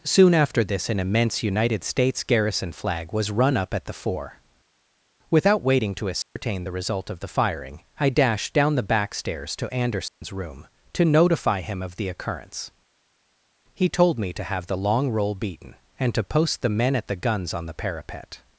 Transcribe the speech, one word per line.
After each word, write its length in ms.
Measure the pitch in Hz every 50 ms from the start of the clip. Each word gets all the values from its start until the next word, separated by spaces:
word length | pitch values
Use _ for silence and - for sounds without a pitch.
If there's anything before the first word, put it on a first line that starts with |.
| _
Soon 300 | - - - 190 180 175
after 300 | 160 151 - - 123 110
this 260 | 92 101 95 - -
an 100 | 110 98
immense 440 | 92 92 104 113 120 113 - - -
United 400 | 104 95 104 113 117 113 92 -
States 400 | - - - 127 131 - - -
garrison 480 | - 127 110 107 107 101 - 95 87
flag 420 | 82 - - 104 87 85 82 78 -
was 160 | 107 104 101
run 260 | 104 107 127 143 139
up 160 | 104 95 -
at 140 | - 95 -
the 80 | - 90
fore. 460 | - - 113 92 80 69 69 - - _ _ _ _ _ _ _ _ _ _ _ _ _ _ _ _ _ _
Without 320 | 170 160 - 196 214 196
waiting 320 | 117 131 135 127 110 101 95
to 140 | - 110 95
ascertain 560 | 90 - - _ _ - - 120 101 92 87
the 80 | 92
result 380 | 87 92 90 - 107 95 92 -
of 100 | 95 87
the 80 | -
firing, 560 | 95 - 135 117 101 85 76 - - - - _ _ _ -
I 80 | 147
dashed 460 | 139 123 - 135 120 110 104 - - _
down 220 | 147 143 151 151
the 80 | 131 107
back 300 | 95 113 107 104 - -
stairs 440 | - - 104 82 76 71 - -
to 160 | - 120 - -
Anderson's 580 | 127 123 123 107 95 - - _ _ - -
room, 360 | 98 95 90 80 69 69 76 - _ _ _ - -
to 100 | - 175
notify 560 | 165 147 156 170 175 170 - - 120 101 95
him 220 | 85 87 101 92
of 160 | 92 90 90
the 100 | - 104
occurrence. 640 | 92 87 - - 113 92 73 50 95 - - - - _ _ _ _ _ _ _ _ _ _ _ _ _ _ _ _ _ _ _ _ _
He 160 | - 185 180
told 280 | - - 175 180 143
me 140 | 117 104 90 87
to 100 | - 92
have 240 | - 101 92 90
the 100 | - 95
long 320 | 92 98 101 107 127 143 135
roll 260 | 110 110 104 104 104
beaten, 400 | 95 117 98 85 - - - - _ _ _ _ -
and 160 | 135 123 -
to 80 | 117 104
post 380 | _ - 156 165 160 - -
the 80 | - 110
men 260 | 104 107 120 131 139
at 140 | 120 - -
the 80 | 101
guns 360 | 90 - 123 110 101 90 80 -
on 120 | 85 85
the 80 | 82 78
parapet. 680 | - - 101 87 80 - - - 78 - _ - - _ _ _